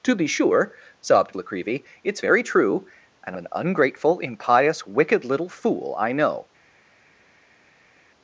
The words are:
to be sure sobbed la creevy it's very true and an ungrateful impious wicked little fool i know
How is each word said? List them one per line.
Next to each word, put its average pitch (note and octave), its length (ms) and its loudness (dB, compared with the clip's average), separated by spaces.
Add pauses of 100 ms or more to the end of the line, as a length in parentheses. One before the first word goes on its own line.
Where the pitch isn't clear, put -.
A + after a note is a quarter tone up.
to B3+ 120 2
be F3 100 0
sure F#3+ 480 2 (260)
sobbed - 360 4
la F#2 80 -8
creevy G#2 420 -6 (200)
it's G3+ 160 -4
very A3 260 2
true D#3 420 0 (400)
and F#2 120 -12
an F2 160 -12
ungrateful D3+ 680 0
impious C3 680 0
wicked C#3+ 400 0
little C#3+ 240 -2
fool C#2 480 -4
i A2 140 -2
know A2 360 -2 (1800)